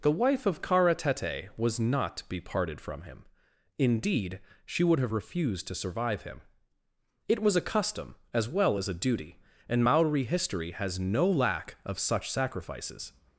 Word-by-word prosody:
The 150 - +5
wife 255 - +2
of 180 -6 0
Kara 180 -2 +5
Tete 135 - -3
was 115 +1 +1
not 120 +5 0
to - - -7
be 90 -1 -6
parted 90 -3 -3
from - - -9
him; - - -16 0.5
indeed, 115 - +1 0.2
she 175 - 0
would 170 -1 +5
have 125 -4 0
refused 110 - -2
to 95 - -6
survive 105 +4 -2
him. - - -12 0.9
It 225 -1 +2
was 210 -4 +4
a 180 - +1
custom, 215 -3 -1 0.2
as 115 -2 +1
well 180 - +2
as 95 - -2
a 95 - -2
duty, 85 -3 -2 0.3
and 120 0 +2
Maori 145 +2 +4
history 100 - -1
has 95 0 -4
no 110 - +2
lack 135 -9 0
of - - -5
such - - 0
sacrifices. - - -4
120 Hz, 170 wpm, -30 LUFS, -, 0.9 s, The